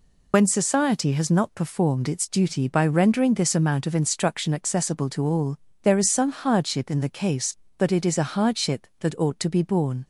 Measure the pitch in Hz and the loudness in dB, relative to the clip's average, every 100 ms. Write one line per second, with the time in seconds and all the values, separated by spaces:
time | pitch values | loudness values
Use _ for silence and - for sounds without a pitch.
0 | _ _ _ 202 202 - - 277 294 214 | _ _ _ 2 4 0 0 0 2 0
1 | 151 139 160 175 214 - 165 - 165 131 | 0 -2 2 2 0 -4 -6 0 0 0
2 | 127 143 - 190 185 - 131 156 156 156 | -2 -4 -4 0 0 0 -2 0 2 4
3 | 196 240 262 220 175 170 160 143 156 165 | 4 4 2 2 0 2 2 0 -2 -2
4 | 151 - 175 - - 147 - 180 - 156 | -2 -2 -2 -2 -4 -2 -2 -2 -2 -4
5 | 139 - 143 165 139 147 - _ 202 196 | -4 -2 -2 0 -2 -6 -12 _ 2 2
6 | 202 - 269 269 277 214 160 135 131 143 | 2 0 -2 -2 0 0 0 -4 -2 -2
7 | 139 - 196 131 - - - - 185 185 | -2 -4 -2 -2 -4 -10 -20 -2 0 2
8 | 175 165 147 196 220 226 - 135 - _ | 0 0 -2 0 0 0 -4 -4 -8 _
9 | 165 - 156 - 170 180 170 190 143 127 | -4 0 -2 0 -2 0 0 0 0 -4